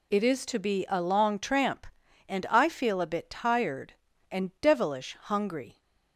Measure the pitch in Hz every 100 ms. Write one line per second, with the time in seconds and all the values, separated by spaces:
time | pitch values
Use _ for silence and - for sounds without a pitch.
0 | _ 202 240 262 - 220 202 196 - 190
1 | 175 196 214 208 - 277 247 - - _
2 | _ _ - 190 - 226 320 - 240 185
3 | 165 165 - - 233 240 196 135 120 _
4 | _ _ _ 185 185 _ 302 294 170 131
5 | - - - 208 208 160 107 _ _ _
6 | _